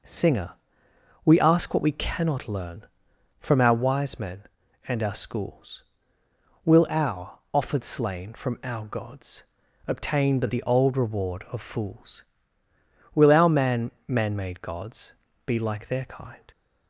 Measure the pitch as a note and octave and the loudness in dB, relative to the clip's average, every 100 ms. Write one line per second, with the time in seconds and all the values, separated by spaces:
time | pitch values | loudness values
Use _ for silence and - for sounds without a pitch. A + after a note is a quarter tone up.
0 | - - E3+ A#2 - - _ _ _ _ | -4 2 2 2 -4 -14 _ _ _ _
1 | _ _ - E3 D#3 E3+ - - D3+ D3 | _ _ 4 6 6 2 0 0 -2 -2
2 | - - E3 C3+ - G2+ F2 F#2+ - _ | -6 -4 -2 -4 -4 -6 -6 -12 -18 _
3 | _ _ _ _ - C#3 B2 A2+ B2+ C#3 | _ _ _ _ 2 6 6 4 0 0
4 | C#3+ - G2 F#2+ - _ _ _ - A#2+ | -2 -4 -6 -10 -18 _ _ _ -6 -4
5 | G#2+ - - A2+ G2 - - - _ _ | -2 -4 -6 -6 -6 -10 -20 -20 _ _
6 | _ _ _ _ _ _ D#3+ D#3+ D#3+ D#3 | _ _ _ _ _ _ 6 6 6 0
7 | C#3+ F#2 F2 - _ D3 - C#3 - - | -2 -4 -12 -18 _ -2 0 -4 -2 -2
8 | A2 F2+ G2 A2+ B2+ A#2 C3 A#2 G#2+ A2 | -4 -4 -10 -8 -6 -6 -8 -10 -8 -10
9 | G2 C#3+ - - _ _ _ _ - - | -10 -16 -16 -18 _ _ _ _ -8 -8
10 | - D3 C#3 C3 A#2+ A#2+ - B2 C3+ C3 | -2 0 2 0 0 -4 2 2 2 0
11 | A2+ G#2+ F#2 F2+ - A2 - - G#2 G#2+ | -2 -2 -4 -6 -10 -10 -6 -6 -6 -8
12 | - - _ _ _ _ _ _ _ _ | -18 -20 _ _ _ _ _ _ _ _
13 | _ D3+ D3 D3+ E3+ D3 C3 A#2+ A#2 _ | _ 6 8 8 6 4 2 0 -4 _
14 | - B2 G#2+ G2+ F#2+ F2+ - E2+ G#2 - | -4 -2 0 -2 -6 -8 -10 -10 -10 -14
15 | - _ _ _ - A#2 A2 G#2 - C3 | -18 _ _ _ -4 -2 -2 -6 -6 -6
16 | B2+ - A#2+ - - _ _ _ | -6 -14 -18 -18 -20 _ _ _